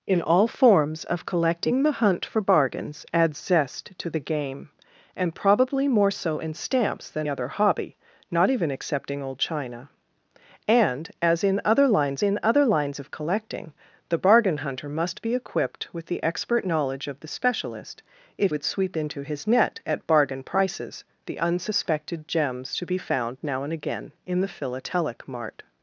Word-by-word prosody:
In 190 -3 +3
all 175 +6 +4
forms 160 - +4
of 175 -1 -4
collecting 170 +9 +1
the 305 - +4
hunt 210 -9 +1
for 220 - -1
bargains 155 -5 +1
adds 165 -3 +3
zest 155 -4 0
to 170 - -4
the 160 - -2
game, 145 -1 -5 0.4
and 180 -3 -2
probably 255 +7 +3
more 210 -7 +4
so 165 -5 -3
in 160 -1 -5
stamps 245 - -1
than 155 -1 -3
other 135 -3 -3
hobby, 205 +3 0 0.3
not 175 +6 +4
even 175 - +1
excepting 140 +1 -4
old 135 -1 -7
china; 135 -5 -3 0.8
and, 180 - +3
as 170 +1 +3
in 195 0 +2
other 270 +6 +5
lines 145 - +1
in 205 0 +1
other 275 +6 +5
lines 145 - +1
of 140 0 -11
collecting, 170 -1 -4 0.3
the 170 - +1
bargain 195 -4 +6
hunter 140 -1 -6
must 165 +4 -3
be 230 +2 0
equipped 250 - -3
with 165 -1 -7
the 175 - -4
expert 215 +8 0
knowledge 145 -6 -1
of 140 -1 -8
the 155 - -13
specialist 250 +8 -3 0.4
if 195 -6 +2
would 150 -2 -4
sweep 190 -2 -1
into 150 -3 -4
his 145 +2 -7
net 245 - +3
at - - -3
bargain 140 -4 +3
prices 195 +5 -2 0.2
the - - -7
unsuspected 170 -3 -1
gems 130 -6 -2
to 180 - -3
be 180 +1 -1
found 125 -8 -2
now 135 -3 -3
and 150 +3 -4
again 160 -3 -5 0.2
in 180 0 0
the 195 - 0
philatelic 140 +4 -4
mart. 120 -4 -8
165 Hz, 170 wpm, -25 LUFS, 145-200 Hz, 0.8 s, bargain